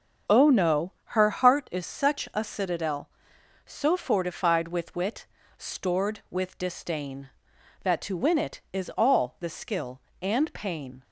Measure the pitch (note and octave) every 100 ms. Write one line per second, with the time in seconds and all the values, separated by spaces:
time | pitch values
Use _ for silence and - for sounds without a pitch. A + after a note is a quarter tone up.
0 | _ _ - G#3+ D4+ A#3 E3+ D3+ F3+ _
1 | _ A3+ G#3+ - B3+ C#4+ - F3+ F3+ -
2 | C#4 D4 - - A3 - F#3+ E3+ D#3+ D3
3 | D3 _ _ _ _ _ - - D4 F4+
4 | - G3+ F3+ - F3 E3 E3 F3 E3+ F3
5 | F#3 - - _ _ _ - - F#3 F3+
6 | G3+ G#3+ _ F3+ F#3 - F3+ - - D#3
7 | C#3+ C3+ C#3 _ _ _ - _ F#3+ E3+
8 | - F3 C4 E4 C#3+ - _ F#3+ F3+ -
9 | A#3+ A#3 B2 _ E3+ - - G3 B2+ C3
10 | _ _ F#3+ A#3 D#4 - G3+ E3 C3 C3
11 | _